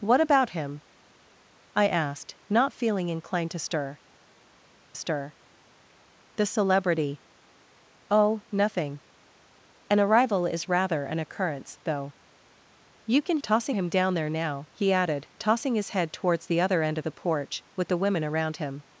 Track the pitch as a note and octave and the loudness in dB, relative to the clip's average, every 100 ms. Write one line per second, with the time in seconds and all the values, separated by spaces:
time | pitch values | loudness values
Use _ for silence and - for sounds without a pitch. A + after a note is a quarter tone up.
0 | G3+ C4 D#4+ C#4 B3+ F3 C#3+ D3 _ - | 4 4 6 4 2 -4 -6 -8 _ -20
1 | _ _ _ _ _ _ _ - G#3 E3+ | _ _ _ _ _ _ _ 0 2 2
2 | D3 C#3+ - - _ G#3 C4+ - A3+ G3+ | -2 -6 -14 -20 _ 0 0 0 -2 0
3 | F3 E3 - F3+ E3+ E3+ - D#3 C#3 C#3+ | -2 -4 -4 -4 -4 -6 -4 -4 -4 -10
4 | _ - _ _ _ _ _ _ _ - | _ -20 _ _ _ _ _ _ _ -12
5 | - D3 C#3 _ _ _ _ _ _ _ | -6 -6 -6 _ _ _ _ _ _ _
6 | _ _ _ - G#3 - G3 F#3+ F#3 E3 | _ _ _ -2 -2 2 2 2 2 0
7 | D3 D3 _ _ _ _ _ _ _ _ | -2 -4 _ _ _ _ _ _ _ _
8 | _ G#3+ G#3 A3 - G3 G#3 - D3 C#3+ | _ 4 4 0 -4 0 0 0 -4 -8
9 | _ _ _ _ _ _ _ _ _ G#3 | _ _ _ _ _ _ _ _ _ 2
10 | G3+ A3 B3+ G3 F3 E3+ - F3+ F#3+ D#3 | 6 4 4 2 0 -2 0 0 2 -2
11 | C#3+ D#3+ D#3 - F3+ C#3 - - - D3 | -2 -4 -4 -4 -4 -4 -10 -8 -4 -4
12 | C#3 - _ _ _ _ _ _ _ _ | -6 -12 _ _ _ _ _ _ _ _
13 | - B3+ - D#4+ - A3 - G3+ F3+ F#3 | 0 0 2 -4 0 0 0 -2 0 0
14 | F#3 F3+ D#3 D#3+ E3 C#3 D3+ - G3 F#3 | 2 0 -2 -2 -4 -6 -10 -2 0 2
15 | F3 D3 - _ G#3+ A3+ C#4 A3+ G3+ G3 | 0 -2 -6 _ -2 0 0 -2 -2 -2
16 | E3 - F#3 E3+ - E3 F#3 F3+ D#3 D#3 | -2 -2 0 0 0 0 2 2 0 -2
17 | D3 - F3+ D#3 C#3+ - _ - F3+ F3 | -6 -4 -2 -2 -2 -10 _ -6 -2 0
18 | G3+ F#3 D3+ D#3 D#3+ D#3 D3 C#3 - _ | 2 0 0 -2 -2 -4 -6 -8 -14 _